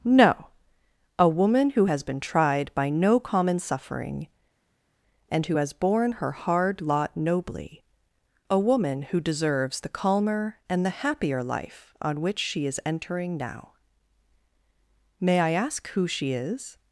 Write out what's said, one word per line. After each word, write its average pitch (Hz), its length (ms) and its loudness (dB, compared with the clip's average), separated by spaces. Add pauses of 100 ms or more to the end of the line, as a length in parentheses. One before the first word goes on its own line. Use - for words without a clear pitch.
"No. 247 440 6 (720)
A 175 100 6
woman 220 420 2
who 202 140 4
has 151 200 0
been 135 180 -6
tried 143 520 0
by 139 160 0
no 190 300 4
common 180 400 0
suffering, 139 680 -8 (1000)
and 160 180 -2
who 156 120 0
has 147 180 0
borne 226 380 2
her 143 200 -4
hard 180 480 0
lot 147 340 -2
nobly. 165 720 -4 (640)
A 196 100 2
woman 196 440 2
who 175 180 -2
deserves 151 600 -2
the - 100 -10
calmer 214 680 -2 (120)
and 180 160 0
the 190 40 0
happier 170 540 -2
life - 560 -8
on 151 220 -4
which 190 160 -4
she - 260 -4
is 139 220 -4
entering 175 500 -4
now." - 360 -10 (1500)
"May 180 200 4
I 160 100 2
ask 208 380 -4
who 185 180 -2
she 139 260 -4
is?" 139 460 -8 (140)